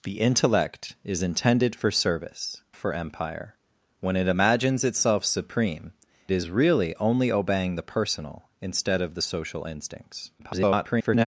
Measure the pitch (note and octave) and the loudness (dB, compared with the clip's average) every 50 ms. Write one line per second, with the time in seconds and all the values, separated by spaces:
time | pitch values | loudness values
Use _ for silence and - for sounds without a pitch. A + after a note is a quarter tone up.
0 | - G2 F#2+ F#2 G#2+ B2 B2+ - - C3 G#2+ F#2 D#2 - - - - - - _ | -6 -8 -2 2 2 2 4 4 4 4 4 4 2 0 -6 -14 -18 -18 -18 _
1 | _ - F#2+ E2 F#2 F2+ E2 - - B2 B2 B2 B2 A#2+ - - - G#2+ G2 - | _ -6 -4 -2 -2 -2 -2 0 2 2 4 4 2 0 0 0 -2 0 0 2
2 | - G2 E2+ D#2 D#2+ - - - - - - - _ _ - - - G2+ D2 E2+ | 0 0 0 -2 -4 -12 -12 -12 -12 -12 -12 -16 _ _ -18 -6 -6 -4 -4 -4
3 | E2+ D#2+ - - D#2+ D#2 D#2+ D#2+ - G#2+ _ _ _ _ _ _ _ _ _ _ | -6 -8 -6 -6 -8 -6 -6 -10 -12 -14 _ _ _ _ _ _ _ _ _ _
4 | - F#2 F#2 F#2 F#2 F#2 F2+ F2+ F#2+ G#2+ A#2+ A#2+ B2+ C3 C3+ B2 C3+ B2+ - - | -2 0 0 2 2 2 4 4 4 4 4 4 2 0 2 2 0 -2 -2 0
5 | - A#2+ G#2+ G2+ - - - G2 E2+ - - A#2+ A2+ G2 D#2 D#2 - D#2 - _ | 2 2 2 2 0 -2 -4 -4 -4 -2 -2 0 0 0 -2 -6 -12 -16 -18 _
6 | _ _ _ _ _ - F#2+ F#2 F2 E2 F2+ A2 D3 F3 E3+ A#2+ F2+ E2 E2+ - | _ _ _ _ _ -2 0 0 0 0 2 4 4 4 4 4 2 0 -2 0
7 | G#2 A2 A#2+ B2+ B2+ B2 G#2 G2+ F#2+ G2+ G2 F#2+ F#2 F2+ F2 E2+ - - - A2+ | 0 2 4 4 2 2 2 2 2 2 2 2 2 0 -2 -4 -6 -4 -2 -2
8 | G#2 - - - D2+ C#2+ - - _ _ _ _ - F#2 E2 - - G2+ F#2+ F2+ | 0 0 -2 -6 -6 -12 -14 -16 _ _ _ _ -10 -6 -6 -4 -2 0 0 0
9 | F2+ E2 E2 F2 - - - E2+ D#2+ - - - D#2+ E2 D#2+ D2+ - - - - | 0 -4 -4 -6 -6 -4 -4 -6 -6 -6 -8 -8 -8 -8 -10 -10 -12 -12 -14 -14
10 | - _ - - - - _ _ - - - F#3+ - G2+ - G2+ - - B2 A#2 | -16 _ -18 -18 -18 -18 _ _ -14 -8 -2 2 2 4 4 2 0 0 -2 0
11 | - - G#2+ A#2 A#2 _ _ | 2 2 2 2 2 _ _